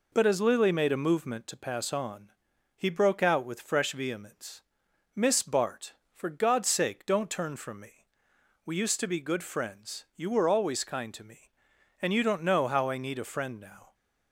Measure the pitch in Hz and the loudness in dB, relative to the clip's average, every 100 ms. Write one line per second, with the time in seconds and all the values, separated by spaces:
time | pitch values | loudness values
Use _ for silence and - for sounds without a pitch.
0 | _ 233 214 185 220 240 208 165 151 135 | _ 2 4 4 2 4 4 4 2 2
1 | 147 165 139 113 - - 135 120 - 143 | 2 0 0 -8 -10 -12 -6 -4 -4 -4
2 | 123 101 101 _ _ _ _ _ 190 175 | -6 -10 -18 _ _ _ _ _ -4 4
3 | 202 196 180 156 123 120 - 151 139 135 | 2 4 4 2 0 -12 0 0 0 -4
4 | 131 110 104 _ - - _ _ _ _ | -6 -6 -12 _ -18 -18 _ _ _ _
5 | _ - 247 247 - 135 110 - - _ | _ 0 2 2 2 2 0 -4 -18 _
6 | _ _ 175 151 226 247 - - 135 101 | _ _ -8 0 2 2 2 2 0 -2
7 | - 196 214 - 160 139 - 104 104 _ | 0 0 0 -6 -6 -6 -10 -14 -18 _
8 | _ _ _ _ _ _ - 170 220 - | _ _ _ _ _ _ -6 -2 0 -2
9 | 208 175 139 175 - 151 113 101 107 - | -2 -4 -2 -4 -2 -4 -4 -8 -14 -14
10 | - - 170 233 165 214 190 139 - 135 | -16 -8 -2 2 4 4 2 -2 -4 -6
11 | 113 - 107 117 _ _ _ _ _ _ | -6 -12 -20 -20 _ _ _ _ _ _
12 | 180 214 226 190 170 180 127 139 131 131 | 0 2 2 0 2 2 4 2 0 -2
13 | 131 131 113 - 135 113 98 101 - _ | -4 -6 -6 -6 -6 -8 -16 -20 -20 _
14 | _ _ _ | _ _ _